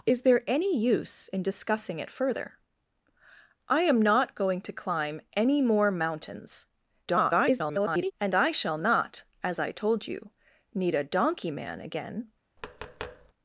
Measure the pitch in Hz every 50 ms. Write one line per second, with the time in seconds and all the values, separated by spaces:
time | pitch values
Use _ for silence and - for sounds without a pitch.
0 | _ 240 254 240 - 262 247 240 - - 247 302 370 403 359 226 214 247 220 -
1 | - - - - - - - 190 180 196 196 - - - 214 214 - - 165 156
2 | - - - - 262 269 233 - - - - _ _ _ _ _ _ _ _ _
3 | _ _ _ _ _ - - - - _ _ _ _ - 262 302 359 339 262 226
4 | 214 214 208 240 262 - _ - 196 190 185 180 - - - - - 190 175 160
5 | 151 151 151 156 _ _ _ 202 220 262 285 294 269 233 220 208 208 202 190 170
6 | 160 165 160 156 - - - - - - - - - _ _ _ _ _ _ _
7 | _ - 170 208 175 135 160 180 240 294 262 240 160 151 147 - 202 202 160 175
8 | - 392 _ _ 208 196 185 185 233 320 311 - - 175 156 156 165 220 233 175
9 | - - - - - _ _ _ - 180 175 - 151 - - - - 208 233 208
10 | - - 92 - - 202 _ _ _ _ _ _ _ _ _ 185 185 175 165 147
11 | 143 - - 185 220 302 349 - - 170 143 143 - 87 85 90 - 156 - 156
12 | - - - 208 240 - _ _ _ _ _ _ - - - _ - - - -
13 | - - - _ _ _ _ _